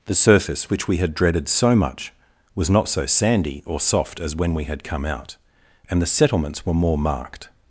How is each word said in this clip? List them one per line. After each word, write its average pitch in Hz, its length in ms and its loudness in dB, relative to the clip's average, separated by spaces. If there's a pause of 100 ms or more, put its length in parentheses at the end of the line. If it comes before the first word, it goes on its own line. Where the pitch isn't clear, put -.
The 95 80 -2
surface - 540 4
which - 180 -4
we 92 100 0
had 82 160 -2
dreaded 85 340 2
so 123 280 2
much 76 380 -2 (420)
was 85 140 -2
not 101 200 4
so 71 160 -2
sandy 82 600 0
or 80 140 -4
soft - 400 -2
as 78 160 -6
when 85 180 0
we 78 120 -4
had 73 180 -6
come 71 220 -6
out, - 320 -8 (520)
and 87 120 2
the 85 40 2
settlements 82 600 0
were 87 80 0
more 82 240 2
marked. 71 520 -4 (200)